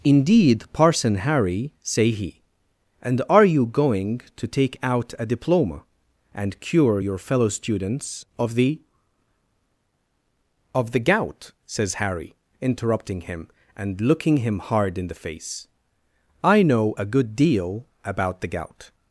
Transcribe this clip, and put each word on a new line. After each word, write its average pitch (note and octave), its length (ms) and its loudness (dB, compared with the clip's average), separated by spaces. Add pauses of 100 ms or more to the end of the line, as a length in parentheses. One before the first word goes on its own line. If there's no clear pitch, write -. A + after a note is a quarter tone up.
"Indeed, C#3+ 680 6
Parson D3+ 420 2
Harry," G#2+ 560 -2 (120)
say A2+ 260 0
he; G2+ 320 -6 (600)
"and B2 260 0
are G#3 160 6
you D3+ 220 2
going A2+ 540 -2 (140)
to - 120 -8
take C3+ 340 -2
out B2 380 -2
a A#2 80 -6
diploma: A#2+ 560 -2 (500)
and G2+ 260 -6
cure B2+ 400 2
your G2 220 -4
fellow B2 300 0
students G#2 760 -6 (120)
of A#2 180 -4
the" C3 260 0 (1900)
"Of A#2+ 200 -2
the B2 80 2
gout," E3+ 500 -2 (160)
says G2+ 280 -4
Harry, F2+ 420 -6 (240)
interrupting A2+ 640 -2
him, E2 260 -12 (260)
and G2 260 -6
looking D3+ 360 2
him A2 220 -2
hard G2+ 380 -2
in F2+ 120 -6
the - 60 -10
face; - 520 -14 (760)
"I G3+ 200 6
know A2+ 340 2
a G2+ 100 -6
good A2 280 0
deal A2 520 0 (180)
about F#2+ 380 -4
the F#2 60 -6
gout." - 420 -10 (200)